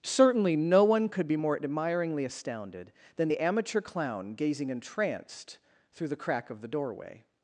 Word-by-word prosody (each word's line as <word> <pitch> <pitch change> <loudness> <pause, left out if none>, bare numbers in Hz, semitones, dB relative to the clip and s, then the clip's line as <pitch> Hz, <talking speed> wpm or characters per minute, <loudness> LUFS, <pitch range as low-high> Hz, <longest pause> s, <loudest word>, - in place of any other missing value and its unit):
Certainly 235 -10 +5
no 170 +6 +6
one 220 +1 +5
could 180 -5 -2
be 155 0 +1
more 155 -1 0
admiringly 155 0 -2
astounded 100 -8 -9 0.2
than 165 -1 0
the 150 - +1
amateur 215 +6 +1
clown 110 - -6
gazing 145 0 -2
entranced 125 -2 -5 0.3
through 160 -3 -6
the 145 - -4
crack 120 - -4
of 105 - -12
the 120 - -11
doorway. 140 +3 -7
155 Hz, 160 wpm, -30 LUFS, 130-180 Hz, 0.3 s, no